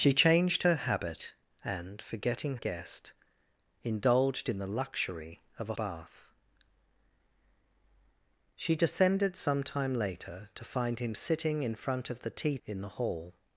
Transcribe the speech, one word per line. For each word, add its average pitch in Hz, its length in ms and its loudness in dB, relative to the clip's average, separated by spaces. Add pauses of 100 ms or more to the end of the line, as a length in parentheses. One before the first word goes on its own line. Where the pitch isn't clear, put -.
She 139 120 8
changed 170 500 6
her 175 160 4
habit 92 560 -2 (320)
and, 95 360 -6
forgetting 120 580 -2
guest, - 580 -6 (680)
indulged 123 680 2
in 107 80 0
the 98 80 -4
luxury 92 800 -6 (160)
of 107 100 -6
a 107 60 -2
bath. 92 560 -8 (2250)
She - 200 0
descended 185 640 2
some 139 260 0
time 135 300 -2
later 98 600 -4
to - 100 -12
find 120 340 -2
him 117 140 -2
sitting 151 480 0
in 113 140 -2
front 127 340 -4
of 120 120 -6
the 110 100 -6
tea 147 360 -2
in 98 160 -4
the 104 60 -6 (120)
hall. 90 320 -2 (240)